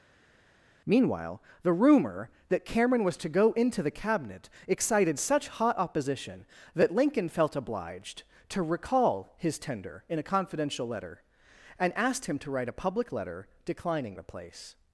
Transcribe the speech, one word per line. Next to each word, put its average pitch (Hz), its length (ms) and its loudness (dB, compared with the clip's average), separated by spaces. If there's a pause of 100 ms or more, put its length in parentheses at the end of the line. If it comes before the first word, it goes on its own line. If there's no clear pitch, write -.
(840)
Meanwhile, 107 560 2 (200)
the 180 100 2
rumor 170 580 6 (200)
that - 160 0
Cameron 240 380 2
was 175 140 0
to 170 120 -8
go 202 240 4
into 233 280 0
the 147 80 0
cabinet 143 600 -4 (180)
excited 185 500 2
such 277 300 0
hot - 300 0
opposition 131 680 -4 (280)
that 160 200 4
Lincoln 233 340 2
felt 156 280 0
obliged 98 680 -8 (260)
to 196 120 -4
recall 170 760 0
his 160 200 -2
tender 95 500 -10
in 165 100 -4
a 147 100 -6
confidential 151 600 -4
letter; 95 340 -8 (560)
and 180 160 0
asked 240 320 -2
him 147 140 -2
to 147 100 -10
write 127 180 -2
a - 80 -10
public 190 360 -2
letter 90 340 -6 (180)
declining 151 520 -4
the 87 100 -14
place. - 520 -16 (180)